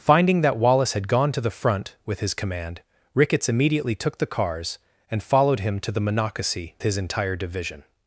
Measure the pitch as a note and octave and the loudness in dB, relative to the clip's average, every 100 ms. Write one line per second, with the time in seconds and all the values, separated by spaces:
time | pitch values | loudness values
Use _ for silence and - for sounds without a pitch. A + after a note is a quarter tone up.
0 | - D#3 F3+ F#3 D3+ A2+ A#2+ C3 C3 G#2 | 6 6 6 4 2 2 4 4 2 -2
1 | G2 B2 D3 C3+ A2+ - B2 G2 - _ | 0 0 2 -2 -4 -2 -2 -2 -6 _
2 | - G2 G2+ - G2 F2 E2+ E2+ _ _ | -8 -6 -4 -4 -6 -4 -8 -10 _ _
3 | _ B2 D3 D3+ - A#2 C#3+ D3+ B2 G#2+ | _ 0 2 2 0 2 2 0 -2 -4
4 | D3+ - - - F#2 E2 E2+ - _ _ | -4 -4 -6 -2 -2 -4 -8 -12 _ _
5 | _ A2 - C3+ C#3 B2+ G2+ G2+ - G#2 | _ -6 2 4 4 2 -2 -4 -4 -2
6 | G#2 G#2+ A2 - - F#2+ E2 _ A2 G2 | 0 0 -2 -4 -6 -6 -10 _ -2 -2
7 | F#2 - G2 F#2 F2+ F2+ E2 D2 - _ | -4 -4 -2 -4 -4 -6 -8 -10 -20 _